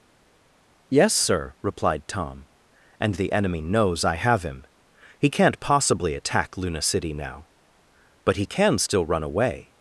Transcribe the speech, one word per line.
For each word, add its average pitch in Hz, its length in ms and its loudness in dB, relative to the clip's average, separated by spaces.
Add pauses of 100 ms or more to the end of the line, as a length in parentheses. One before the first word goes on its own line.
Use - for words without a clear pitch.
(880)
"Yes, 156 240 4
sir," 71 500 0
replied 90 440 -2
Tom. 71 420 -8 (500)
"And 107 160 0
the 92 180 -2
enemy 92 280 0
knows 90 440 0
I 85 100 2
have 104 280 0
him. 67 220 -10 (540)
He 147 100 2
can't 165 300 2
possibly 90 560 0
attack - 420 -4
Luna 87 240 -4
City 82 320 -2
now. 73 360 -10 (760)
But 98 120 2
he 101 100 -2
can 196 320 2
still 90 260 0
run 80 180 -2
away. 78 580 -4